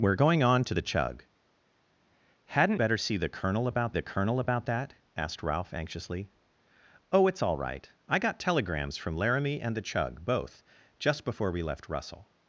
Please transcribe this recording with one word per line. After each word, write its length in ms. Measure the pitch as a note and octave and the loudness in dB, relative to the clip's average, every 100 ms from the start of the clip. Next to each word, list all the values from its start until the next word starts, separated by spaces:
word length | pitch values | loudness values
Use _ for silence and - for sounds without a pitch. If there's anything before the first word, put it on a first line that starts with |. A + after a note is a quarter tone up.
We're 140 | G2+ | 4
going 260 | F#2+ D3 E3 | 6 6 6
on 220 | B2 B2+ | 6 4
to 100 | B2+ | 4
the 100 | F2+ | 0
Chug." 440 | - F2 B1+ A#1+ _ _ _ _ _ _ _ _ _ _ _ _ _ | 0 0 0 -6 _ _ _ _ _ _ _ _ _ _ _ _ _
"Hadn't 340 | C#3 F3+ | 2 2
better 220 | G#3+ A2+ A2 | 4 2 2
see 220 | - G2+ | 0 0
the 100 | E2 | -2
colonel 400 | - F#2+ G#2 B2 | -2 0 0 0
about 280 | A#2+ A#2+ | -2 0
the 100 | E2+ | -2
colonel 380 | - - G2 B2+ | -2 -2 0 0
about 280 | B2 B2 A#2+ | 0 -2 -2
that?" 280 | A#2 C3+ - _ - | -4 -6 -14 _ -6
asked 260 | D#2 - | -6 -4
Ralph, 300 | E2 D#2 F2+ | -2 -2 -2
anxiously. 560 | D#2 D#2+ E2 - F2+ G2 _ _ _ _ _ _ - _ | -6 -6 -10 -6 -8 -8 _ _ _ _ _ _ -20 _
"Oh, 160 | F#3+ F#3+ | 4 4
it's 160 | F#3 | 4
all 140 | G2+ D2+ | 0 0
right! 340 | C2 C2+ - _ - | -4 -6 -14 _ -4
I 140 | D#3+ | -2
got 180 | A3+ - | -2 -2
telegrams 580 | - E3 F#2 D#2 C#2+ - | 0 0 0 -2 -4 -4
from 200 | F2 D#2+ | -4 -2
Laramie 440 | G#2+ C3 C#3+ D3 | 0 0 -2 -4
and 160 | A#2 A2 | -4 -4
the 40 | |
Chug, 440 | - - C2+ B1 | -4 -2 -2 -4
both, 380 | E2+ B2 C#2 - _ - _ _ | -2 -2 -4 -14 _ -20 _ _
just 280 | D3 D3 | -2 -2
before 260 | - - G2+ | -6 -2 -2
we 100 | F2 | 0
left 280 | E2 C#2 - | -4 -6 -6
Russell. 400 | D2+ - - - _ | -6 -6 -16 -20 _